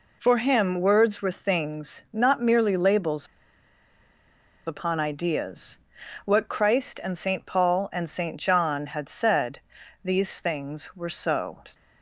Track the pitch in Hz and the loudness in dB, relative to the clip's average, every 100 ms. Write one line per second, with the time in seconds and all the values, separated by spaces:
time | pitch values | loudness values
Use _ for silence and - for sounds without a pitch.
0 | _ _ 247 240 247 247 190 180 185 208 | _ _ 2 2 4 2 2 2 4 4
1 | 220 208 196 - - 175 151 151 151 - | 4 2 -4 -4 -2 0 -2 -4 -4 -4
2 | - 214 247 - 233 233 220 185 185 208 | -6 0 2 2 2 2 2 2 2 2
3 | 165 151 - _ _ _ _ _ _ _ | 0 -2 -4 _ _ _ _ _ _ _
4 | _ _ _ _ _ _ - 151 170 160 | _ _ _ _ _ _ -12 -6 -4 -2
5 | 151 147 175 147 95 - - - _ - | -2 -2 -2 -2 -4 -6 -6 -6 _ -20
6 | - - - 208 214 - 208 247 - - | -18 -12 0 0 0 0 2 2 0 -4
7 | 190 175 190 190 - 185 180 180 202 - | -4 -2 -2 -4 -2 2 2 2 -2 -6
8 | 170 - 170 - - 180 165 143 147 151 | -4 -2 -4 -4 0 2 2 -2 -4 -6
9 | 143 - 226 160 123 - _ - - _ | -4 0 2 2 0 -8 _ -20 -20 _
10 | 180 185 196 - 175 147 139 151 - 180 | -2 2 2 0 -2 -4 -6 -6 -8 -6
11 | 170 - 170 139 90 - - - _ _ | -4 -2 0 0 -2 -10 -18 -20 _ _